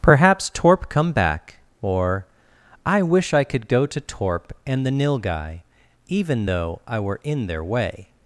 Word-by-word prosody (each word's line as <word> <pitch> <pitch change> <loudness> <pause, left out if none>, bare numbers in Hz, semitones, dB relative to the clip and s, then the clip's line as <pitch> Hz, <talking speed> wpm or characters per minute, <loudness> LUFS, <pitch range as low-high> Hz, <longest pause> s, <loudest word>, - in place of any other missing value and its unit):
Perhaps 185 +5 +7
Torp 180 +2 +4
come 155 +3 +2
back 80 - -1 0.2
or... 95 0 -1 0.6
I 205 0 +3
wish 180 0 +2
I 145 -1 +6
could 130 -5 -4
go 125 +4 +3
to 150 0 -6
Torp 90 - -5
and 130 -1 -1
the - - +1
Nilghai, 100 - -2 0.5
even 155 - -1
though 85 -3 -3
I 115 -2 -3
were 100 -1 -4
in 145 -7 -3
their 80 -2 -6
way." 115 +4 -3
125 Hz, 160 wpm, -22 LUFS, 95-150 Hz, 0.6 s, Perhaps